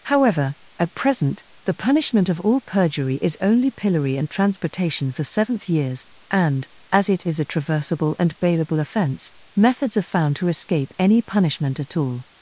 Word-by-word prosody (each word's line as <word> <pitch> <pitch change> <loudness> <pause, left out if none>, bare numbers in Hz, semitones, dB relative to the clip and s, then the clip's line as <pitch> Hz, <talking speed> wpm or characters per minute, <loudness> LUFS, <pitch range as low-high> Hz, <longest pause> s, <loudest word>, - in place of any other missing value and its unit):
However, 220 - +2 0.2
at 170 0 -1
present, 210 - 0 0.2
the 190 - -1
punishment 245 - +2
of 175 -1 -1
all 220 +8 +2
perjury 155 - 0
is 160 - +1
only 235 +7 +4
pillory 155 - -1
and 150 +2 -3
transportation 175 -7 -1
for 150 +4 -4
seventh 215 - 0
years; 135 -6 -1 0.2
and, 155 -9 +1 0.2
as 195 +1 +4
it 185 -2 0
is 165 -2 -1
a 150 - 0
traversable 155 0 -1
and 170 -3 0
bailable 165 -3 +1
offence, 150 -3 -2 0.2
methods 245 +2 +3
are - - +3
found 160 -5 0
to 180 - -1
escape 160 -4 0
any 210 +5 +5
punishment 155 - 0
at 145 +4 -6
all." 130 -5 -3
170 Hz, 165 wpm, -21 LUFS, 150-205 Hz, 0.2 s, any